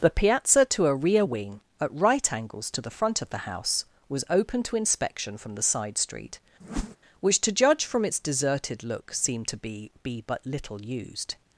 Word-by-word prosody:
The 170 - +7
piazza 235 - +6
to 185 -9 +2
a 140 - +3
rear 180 +10 +4
wing, 105 - -4 0.2
at 150 - -2
right 220 - +4
angles 110 0 -7
to - - -2
the 115 -2 -10
front 220 - -1
of - - -10
the - - -6
house, - - -1 0.2
was 140 -2 -3
open 220 +7 +1
to 230 0 -2
inspection 210 - 0
from 105 -1 -13
the 105 - -10
side 105 -1 +1
street, - - -3 0.8
which, 195 +1 +5
to 220 - +3
judge 280 +9 +5
from 240 -4 -1
its 205 - 0
deserted 140 -5 -1
look, 115 - -8
seemed 115 -4 0
to - - -3
be 105 0 -11
be 120 -3 -7
but 125 +3 -7
little 130 -7 -8
used. 120 -1 -7
140 Hz, 190 wpm, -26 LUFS, -, 0.8 s, The